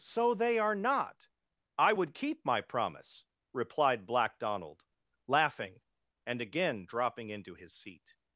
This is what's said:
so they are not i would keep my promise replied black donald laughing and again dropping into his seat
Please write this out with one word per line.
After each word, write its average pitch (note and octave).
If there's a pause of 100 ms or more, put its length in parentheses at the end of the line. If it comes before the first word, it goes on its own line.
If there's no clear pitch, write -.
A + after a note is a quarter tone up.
so A#3+
they A#3
are G#3+
not A3 (500)
i F3
would F3+
keep D4+
my A#2+
promise F#2 (260)
replied B2
black A2+
donald F#2+ (420)
laughing B2+ (440)
and A#2+
again A#2+
dropping A#2
into F#2+
his E2+
seat - (180)